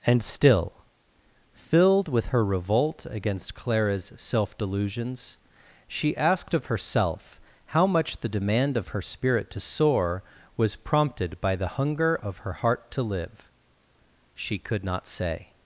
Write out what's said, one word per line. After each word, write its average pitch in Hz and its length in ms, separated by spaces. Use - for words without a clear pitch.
And 120 180
still 95 500
filled 190 560
with 120 180
her 120 160
revolt 101 640
against 98 460
Clara's 107 640
self - 400
delusions, 104 800
she - 300
asked 170 360
of 156 120
herself 95 720
how 170 200
much 175 320
the - 80
demand 107 480
of 107 140
her 101 120
spirit - 500
to - 100
soar 95 640
was 113 180
prompted 143 640
by 95 160
the 92 120
hunger 151 420
of 98 180
her 95 140
heart - 380
to 135 100
live. 98 460
She - 220
could 101 260
not 92 240
say. - 440